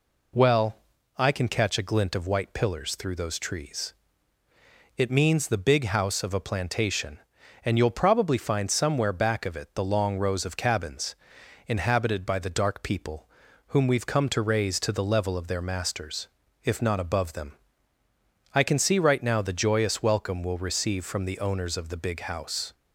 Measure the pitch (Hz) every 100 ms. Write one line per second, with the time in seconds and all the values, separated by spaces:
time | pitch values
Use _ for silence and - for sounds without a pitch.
0 | _ _ _ 120 127 117 110 - _ _
1 | _ - 135 - 123 - 107 - 95 110
2 | 95 98 87 98 - - 113 80 71 -
3 | 95 87 85 - - 87 71 - - _
4 | _ _ _ _ _ _ _ _ _ -
5 | 123 131 156 160 - 107 113 151 113 104
6 | 98 - 98 95 - 98 90 - 107 -
7 | 73 76 _ _ - - 123 117 120 -
8 | 185 226 185 127 - 104 98 - 151 143
9 | 104 90 110 113 95 82 73 - 95 104
10 | 101 98 98 95 90 - 123 110 80 71
11 | - - _ - - - - 110 98 120
12 | 113 101 92 95 92 87 101 - - 98
13 | - 78 _ _ - _ _ 143 131 123
14 | - 143 139 - 110 110 101 92 - 104
15 | 98 110 95 90 87 90 90 92 87 -
16 | 78 - - _ _ _ - 107 117 98
17 | 87 101 90 - 73 - _ _ _ _
18 | _ _ _ _ _ 147 135 147 - 196
19 | 160 139 120 110 98 87 107 110 107 -
20 | 113 107 - 90 90 90 90 - 110 95
21 | - 101 92 92 101 95 87 87 82 87
22 | 92 85 - 82 76 - - _ _